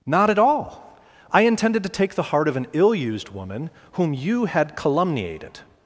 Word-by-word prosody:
"Not 185 +10 +3
at 210 -1 +2
all; 290 +7 0 0.3
I - - +6
intended 225 -1 +2
to 195 - -5
take 195 0 -2
the 180 - -1
heart 150 0 0
of 145 -3 -1
an 130 -2 -5
ill 195 +8 +4
used 110 - -5
woman 100 - -10 0.2
whom 175 -5 -1
you 215 - -2
had 155 -6 -1
calumniated." 140 - -3
165 Hz, 185 wpm, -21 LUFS, 135-210 Hz, 0.3 s, I